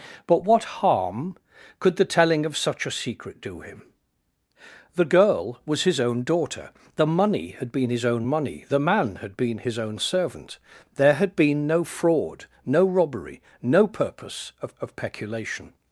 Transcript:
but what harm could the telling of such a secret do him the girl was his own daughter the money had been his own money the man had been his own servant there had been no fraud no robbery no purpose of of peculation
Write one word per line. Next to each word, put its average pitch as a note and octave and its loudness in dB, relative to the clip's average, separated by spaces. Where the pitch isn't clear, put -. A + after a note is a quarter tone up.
but E3+ 4
what A3 4
harm A#2+ -2
could F#3 2
the G3 2
telling E3 4
of D3+ -6
such - -4
a - -6
secret - -10
do F2+ -12
him - -18
the F3 2
girl C#3 2
was D3+ -2
his D#3+ 2
own A#2+ 0
daughter D3 -2
the D#3 2
money E3 0
had A#2+ -8
been C3 0
his A#2+ -2
own A#2 0
money B2 -4
the C#3 2
man D3 0
had G2 -12
been A#2 -2
his A#2 -6
own G#2+ -6
servant - -4
there C#3 6
had F#3 0
been D3 2
no E3 0
fraud D3 0
no D3+ 4
robbery C#3 -2
no E3+ 4
purpose - -8
of - -12
of - -12
peculation G#2+ -8